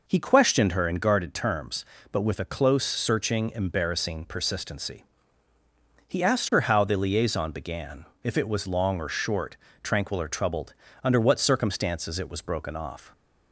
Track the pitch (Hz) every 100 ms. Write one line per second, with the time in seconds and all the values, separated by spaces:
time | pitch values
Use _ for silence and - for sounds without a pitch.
0 | _ 185 - 269 254 - 104 92 85 87
1 | 107 104 85 - 117 80 64 - - -
2 | - 104 107 101 92 - 131 139 - -
3 | - 110 - 113 110 - 95 95 85 90
4 | - 80 82 90 - 92 - 71 - -
5 | _ _ _ _ _ _ _ _ _ _
6 | _ 190 180 240 - 185 117 107 101 98
7 | 98 104 117 95 80 76 78 85 73 71
8 | - _ 123 160 110 104 98 90 95 92
9 | 76 - - 101 76 - _ _ - 107
10 | 98 95 78 - 92 80 76 _ - -
11 | 131 123 113 123 - 131 107 - 95 85
12 | - 85 78 80 - 80 73 78 78 -
13 | - _ _ _ _